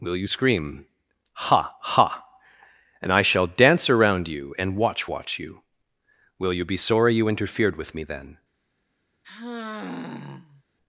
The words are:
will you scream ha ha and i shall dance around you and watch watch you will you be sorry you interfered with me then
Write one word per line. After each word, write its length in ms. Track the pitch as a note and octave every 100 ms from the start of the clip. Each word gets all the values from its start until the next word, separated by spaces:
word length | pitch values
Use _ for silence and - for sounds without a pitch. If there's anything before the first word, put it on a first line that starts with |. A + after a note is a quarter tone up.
will 140 | F2
you 100 | F2+
scream 600 | G2 - C3 G2+ D2 C#2 - _ _ _ _
ha 420 | - - B2 - -
ha 440 | - - A2 - - _ _ _ - _ _ _
and 100 | E2+
i 120 | F#2+
shall 240 | G2 F#2+ F2+
dance 420 | F2 C3 E3+ -
around 400 | A#2 G#2+ F#2 E2
you 260 | D2 C#2 -
and 180 | F#2+ F#2+
watch 320 | A2 -
watch 320 | - D2 - -
you 240 | D#2+ - _ _ _ _ _ _ _ _
will 120 | F#2
you 140 | F2+
be 120 | E2+ F#2+
sorry 360 | - A2+ A#2
you 140 | A2+ G#2+
interfered 480 | G#2 G2+ - G#2
with 180 | E2 D2
me 100 | D#2+
then 360 | D2+ C#2+ C#2 - _ _ _ _ _ _ _ _ - G#3 A#3+ A#3 A3 G#3+ C3 E2+ E2 C#2+ C#2+ C2 - - _ _